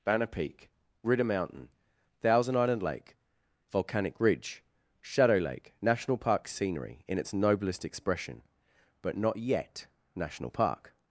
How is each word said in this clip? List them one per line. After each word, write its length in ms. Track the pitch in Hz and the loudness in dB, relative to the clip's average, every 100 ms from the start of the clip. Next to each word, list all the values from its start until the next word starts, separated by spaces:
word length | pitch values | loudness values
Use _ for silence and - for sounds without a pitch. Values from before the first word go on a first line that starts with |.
Banner 240 | - 113 113 | 2 0 0
Peak, 440 | 98 76 - - _ _ _ | -4 -6 -8 -20 _ _ _
Ritter 200 | 110 123 | 0 2
Mountain, 460 | 120 98 80 67 62 _ _ _ _ _ | 2 0 -4 -8 -18 _ _ _ _ _
Thousand 340 | 113 117 123 | 2 4 4
Island 260 | 127 123 117 | 2 2 0
Lake, 360 | 87 65 - _ _ _ _ _ _ | -2 -6 -12 _ _ _ _ _ _
Volcanic 500 | 98 90 107 95 - | -2 0 -2 -2 2
Ridge, 440 | 113 73 - - _ _ _ _ | 2 4 -4 -14 _ _ _ _
Shadow 380 | - - 123 101 | -4 4 6 4
Lake 360 | 78 64 - _ | 0 -6 -14 _
national 360 | 107 120 - 123 | 0 0 0 -2
park 300 | 117 104 - | 0 0 -2
scenery 560 | - 98 80 55 60 - | -4 -2 -2 -6 -12 -6
in 100 | 92 | -4
its 140 | - | -2
noblest 520 | 98 104 101 98 90 | 0 2 2 0 -4
expression, 560 | - - - 90 - 60 _ _ _ _ _ _ | -10 -6 -4 -2 -4 -14 _ _ _ _ _ _
but 160 | 92 78 | -6 0
not 200 | 110 107 | -2 -2
yet 500 | 120 107 - - - _ _ | -2 -2 -2 -16 -20 _ _
national 340 | - 78 - 62 | -6 -6 -6 -8
park. 460 | - 101 58 - _ _ | 0 0 -2 -14 _ _